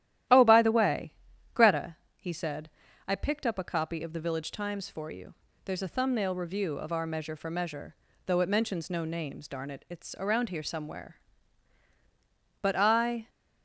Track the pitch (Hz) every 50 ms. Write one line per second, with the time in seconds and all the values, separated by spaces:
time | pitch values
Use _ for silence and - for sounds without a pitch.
0 | _ _ _ _ _ _ 254 262 247 214 220 233 220 226 220 233 214 165 143 -
1 | - - _ - - - - - - - _ - 233 214 165 147 151 170 160 _
2 | _ _ _ _ _ 180 165 - - 156 143 151 156 156 _ _ - - - _
3 | - - 196 196 - - 294 - - 240 214 - 180 - - 165 160 - 175 160
4 | 165 160 160 165 156 170 165 160 160 - - - 208 202 202 202 190 - - 160
5 | 151 156 - 92 85 - - _ _ _ _ _ _ - 185 185 196 180 - -
6 | 254 262 254 226 202 190 185 180 180 165 180 208 202 170 143 - - 156 170 165
7 | 165 165 160 156 151 - 156 156 - 165 165 175 175 165 170 139 165 156 - _
8 | _ _ _ _ _ - 180 175 180 185 202 214 226 - 196 170 156 - 180 170
9 | 165 160 165 170 160 139 - - 147 - 139 131 135 143 143 - - _ 175 -
10 | - - - - 196 202 214 240 247 202 180 156 151 - - 156 151 151 160 90
11 | - - 165 _ _ _ _ _ _ _ _ _ _ _ _ _ _ _ _ _
12 | _ _ _ _ _ _ _ _ _ _ _ _ - 196 - 180 202 214 226 233
13 | 233 240 240 233 220 _ _ _ _ _ _ _